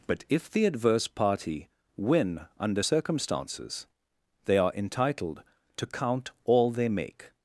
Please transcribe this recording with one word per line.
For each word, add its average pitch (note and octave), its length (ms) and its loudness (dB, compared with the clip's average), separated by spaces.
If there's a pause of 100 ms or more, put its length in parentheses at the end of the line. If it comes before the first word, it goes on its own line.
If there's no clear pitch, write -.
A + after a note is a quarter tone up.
But - 220 -2
if D#3 200 0
the A3 160 2
adverse A#2 420 2
party F#2+ 600 -2 (280)
win G2 440 0 (180)
under G2+ 240 0
circumstances - 1000 -2 (580)
they G2 140 4
are F#2 160 4
entitled G#2 680 -2 (340)
to - 100 -4
count B2+ 440 -4 (140)
all A#2+ 260 6
they A#2 180 0
make. F#2+ 420 -6 (140)